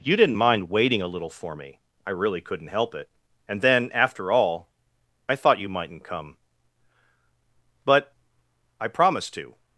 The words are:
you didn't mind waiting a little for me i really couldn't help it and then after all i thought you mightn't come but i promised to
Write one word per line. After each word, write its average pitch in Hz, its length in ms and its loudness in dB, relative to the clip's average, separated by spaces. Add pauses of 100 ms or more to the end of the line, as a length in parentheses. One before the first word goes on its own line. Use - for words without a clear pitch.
you 147 140 2
didn't 170 200 4
mind 107 340 2
waiting 110 320 2
a 90 60 -4
little 85 220 -8
for 82 260 -12
me 69 260 -18 (260)
i 101 40 -6
really 92 300 -2
couldn't 80 280 -10
help 107 260 -4
it 71 140 -14 (380)
and 104 140 -6
then 127 320 2
after 117 380 -2
all 90 380 0 (580)
i 135 80 -2
thought 131 240 2
you 98 80 -8
mightn't 85 360 -8
come 76 340 -12 (1500)
but 139 280 2 (680)
i 113 80 -6
promised 160 460 0
to 64 220 -14 (240)